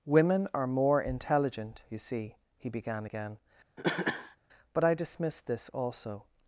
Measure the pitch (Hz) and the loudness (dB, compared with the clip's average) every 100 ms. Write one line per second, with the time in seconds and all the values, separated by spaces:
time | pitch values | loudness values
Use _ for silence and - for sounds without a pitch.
0 | - 151 165 190 196 143 131 131 139 143 | 6 6 6 2 0 -2 0 2 4 4
1 | - 127 - 147 143 113 110 - - 110 | 2 -4 2 2 2 -2 -10 -12 -12 -8
2 | - 120 107 - _ _ 123 113 117 110 | -6 -6 -6 -14 _ _ -6 -6 -6 -6
3 | 107 110 107 107 _ _ _ - 175 - | -6 -8 -8 -12 _ _ _ -2 -2 0
4 | - - - - _ - _ - 165 165 | -4 -6 -14 -20 _ -20 _ 2 2 2
5 | 165 - 165 - - 117 - 131 123 120 | 0 -2 -2 -4 -4 -6 -4 -4 -6 -6
6 | 110 101 - _ | -10 -10 -14 _